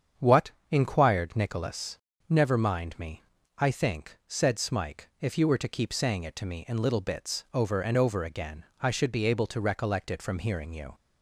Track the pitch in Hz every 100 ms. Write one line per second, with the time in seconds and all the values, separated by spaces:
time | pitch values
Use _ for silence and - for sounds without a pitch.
0 | _ _ 127 135 - _ _ 151 127 -
1 | 135 95 85 113 101 90 82 - - -
2 | _ _ _ 160 139 120 110 87 85 -
3 | 80 80 _ _ _ - 143 - 135 78
4 | - - _ - 143 110 - 117 76 -
5 | - _ 135 - 160 131 - - 113 -
6 | 131 95 80 - 95 85 82 117 123 113
7 | 92 - - - - - 104 101 104 123
8 | 127 101 82 78 78 73 - _ 131 -
9 | 139 113 110 117 110 120 104 95 107 98
10 | - 90 - 92 110 90 78 80 69 -
11 | _ _